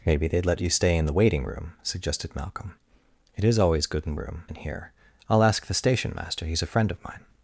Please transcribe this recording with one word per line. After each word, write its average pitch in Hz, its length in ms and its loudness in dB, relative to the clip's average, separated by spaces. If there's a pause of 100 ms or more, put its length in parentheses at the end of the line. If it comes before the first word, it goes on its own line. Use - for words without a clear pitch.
"Maybe 80 220 2
they'd 87 180 0
let 85 160 0
you 87 80 -2
stay 87 280 2
in 80 80 2
the 76 80 0
waiting 90 300 2
room," 78 300 -8 (100)
suggested - 520 -6
Malcolm. 87 380 -10 (640)
"It 98 80 -2
is 113 160 4
always 80 260 4
good 78 220 -4
and 76 100 -4
room 76 300 -8
in 80 100 -12
here. - 360 -12 (380)
I'll 110 140 6
ask 110 220 2
the - 80 -6
station - 420 0
master. 82 300 -8
He's 82 180 -2
a 82 40 -4
friend 110 240 2
of - 120 -8
mine." - 180 -16 (220)